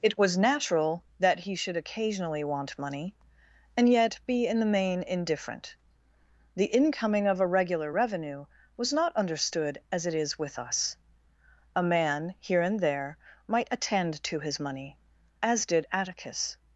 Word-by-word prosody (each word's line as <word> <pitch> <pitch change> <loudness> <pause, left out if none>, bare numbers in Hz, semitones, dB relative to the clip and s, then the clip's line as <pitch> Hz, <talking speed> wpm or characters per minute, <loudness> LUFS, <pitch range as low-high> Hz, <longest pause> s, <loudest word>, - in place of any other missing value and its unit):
It 220 -1 +4
was 200 -3 +5
natural 180 - +2 0.2
that 185 0 +5
he 195 +2 -7
should 180 0 -3
occasionally 175 -4 -3
want 140 -1 -5
money, 140 +6 -7 0.6
and 240 0 +7
yet 230 -2 +5
be 245 -2 +1
in 225 - +1
the 225 - +2
main 190 -3 +1
indifferent. 175 -5 -4 0.8
The 200 +2 0
incoming 225 -6 +3
of 195 -1 +2
a 190 - +5
regular 175 -5 +1
revenue 150 -10 -2 0.3
was 240 +3 0
not 330 0 +1
understood 160 -5 0
as 175 -2 -2
it 170 - -1
is 155 -1 -1
with 150 -3 -6
us. - - 0 0.8
A 180 - +3
man, 170 -1 +1
here 180 -3 +2
and 190 +5 0
there, 145 -3 -1 0.3
might 230 +2 +1
attend 180 -10 -1
to 160 - -2
his 150 -1 -4
money, 140 -1 -8 0.4
as 225 0 +3
did 165 -2 +1
Atticus. 185 -1 -3
180 Hz, 155 wpm, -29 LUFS, 155-210 Hz, 0.8 s, and